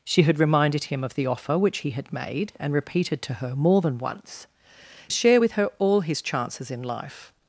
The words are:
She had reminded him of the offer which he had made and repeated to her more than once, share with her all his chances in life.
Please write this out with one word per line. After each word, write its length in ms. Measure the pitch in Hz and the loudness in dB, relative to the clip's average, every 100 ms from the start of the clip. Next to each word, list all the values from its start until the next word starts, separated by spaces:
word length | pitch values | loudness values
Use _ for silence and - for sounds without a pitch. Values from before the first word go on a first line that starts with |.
She 200 | - - | 2 4
had 160 | 156 156 | 4 4
reminded 460 | 156 151 147 147 | 4 4 2 0
him 180 | - 135 | -4 -6
of 100 | 131 | -4
the 140 | - 127 | -4 -2
offer 300 | 123 - 160 | -2 -2 0
which 220 | 196 - | 0 -2
he 120 | 147 | -6
had 200 | 123 - | -6 -8
made 420 | - - 131 - - | -8 -6 -6 -6 -6
and 140 | 143 | -2
repeated 480 | 143 - 175 175 147 | -2 0 -2 -2 -4
to 120 | - | -6
her 200 | 123 127 | -8 -6
more 260 | 135 160 196 | 2 4 4
than 160 | 170 120 | 2 -2
once, 500 | 127 120 - - - _ _ - - - - | -6 -6 -14 -20 -20 _ _ -20 -20 -20 -8
share 320 | - 233 240 | 2 6 6
with 140 | 233 | 4
her 160 | - 202 _ | 2 -2 _
all 220 | 196 202 | 2 2
his 200 | 160 151 | 0 -4
chances 500 | - 139 120 - 127 | -2 -4 -4 -8 -10
in 120 | 123 | -8
life. 500 | 123 117 135 - - _ | -6 -6 -8 -14 -20 _